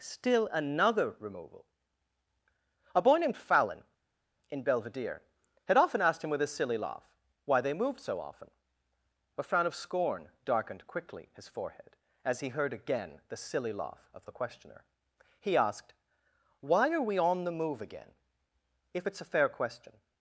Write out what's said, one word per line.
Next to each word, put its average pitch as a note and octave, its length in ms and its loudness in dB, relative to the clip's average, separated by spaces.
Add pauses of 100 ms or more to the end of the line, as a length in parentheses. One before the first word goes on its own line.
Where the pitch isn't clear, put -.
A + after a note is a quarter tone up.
Still A#3 460 0
another D#3 720 0
removal! F#2+ 480 -12 (1300)
A F3+ 80 6
boy C4+ 140 8
named E4 200 0
Fallon, G#2+ 460 2 (680)
in C#3+ 100 -6
Belvedere, A#2 640 -2 (420)
had G3 140 4
often D4 240 2
asked E3 200 2
him D#3+ 60 -6
with D3 140 0
a C#3+ 40 2
silly A#2+ 300 -2
laugh - 400 -8 (300)
why C3 160 4
they C#3 100 -2
moved A#3+ 260 -4
so F#2 220 -6
often. - 300 -14 (880)
A D3 40 -6
frown F3 220 0
of E3 100 -2
scorn B2+ 540 -4 (160)
darkened G#2+ 420 -4
quickly - 460 -10
his - 160 -20
forehead - 480 -12 (300)
as B2 140 -2
he C#3 80 -6
heard C3+ 260 -4
again G2 540 -6
the A2+ 80 -12
silly A#2+ 360 -6
laugh F2 400 -10
of - 140 -18
the G#2 60 -14
questioner. - 520 -10 (560)
He F#3 160 0
asked: A2 380 0 (680)
Why F#3+ 300 4
are E4 120 0
we G#3 140 0
on F3+ 280 2
the E3+ 140 -4
move D3+ 220 -4
again F2 300 -12 (840)
if F3+ 160 -4
it's F#3+ 160 -6
a - 100 -12
fair D3 160 4
question? - 460 -6 (260)